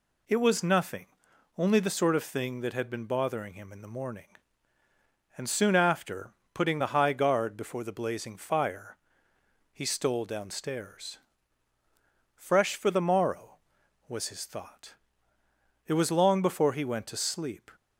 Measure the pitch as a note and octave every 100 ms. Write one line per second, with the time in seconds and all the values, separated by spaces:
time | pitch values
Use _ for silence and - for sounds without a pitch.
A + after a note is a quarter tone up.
0 | _ _ _ A3+ A#3+ G#3+ F3 F#3+ F3 F#2
1 | - _ _ _ _ - F#3 A3 F#3+ -
2 | E3+ D#3+ - C3+ B2+ B2 A#2+ A#2+ A#2+ A#2+
3 | A2+ B2 C3 A#2 G#2 F#2 G2 G2+ G#2+ A#2+
4 | C3 G2+ - - _ _ _ _ _ _
5 | _ _ _ - B2 - G#3 F#3 F3 D#3+
6 | - F#2+ G2+ _ _ - E3+ D#3 B2 C#3+
7 | C#3+ C3+ C#3 B2+ A2+ G#2 A2 B2 A2+ G#2+
8 | A#2 A2+ A#2 G2+ - D#3 C3 F#2+ - -
9 | _ _ _ _ _ _ _ - C#3 -
10 | C#3 A#2+ A2 G#2+ G2 - - C3 F#2+ -
11 | - - _ _ _ _ _ _ _ _
12 | _ _ _ _ - F#3 G3+ - G#3 F3+
13 | F3 F#3+ F3 - - _ _ _ _ _
14 | _ A#2 - F#2+ - A2 F#2 _ - _
15 | _ _ _ _ _ _ _ _ - D#3+
16 | D#3+ E3 F#3+ F#3+ F#3 - D3 C3+ C3+ A2+
17 | - A2 - - D3+ G2 - - _